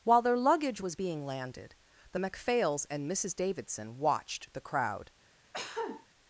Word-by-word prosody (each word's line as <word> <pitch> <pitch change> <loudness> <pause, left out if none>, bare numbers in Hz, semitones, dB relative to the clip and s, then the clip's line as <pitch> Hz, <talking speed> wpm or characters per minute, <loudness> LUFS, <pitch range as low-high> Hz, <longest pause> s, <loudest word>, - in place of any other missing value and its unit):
While 235 +1 +8
their 245 0 +5
luggage 270 - +4
was 185 -4 -4
being 165 -4 -4
landed 130 -2 -8 0.4
the 180 - -2
Macphails 190 - +1
and 145 0 -4
Missus 185 0 0
Davidson 130 - -3
watched 155 - 0
the - - -7
crowd. - - -2
185 Hz, 135 wpm, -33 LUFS, 145-235 Hz, 0.4 s, While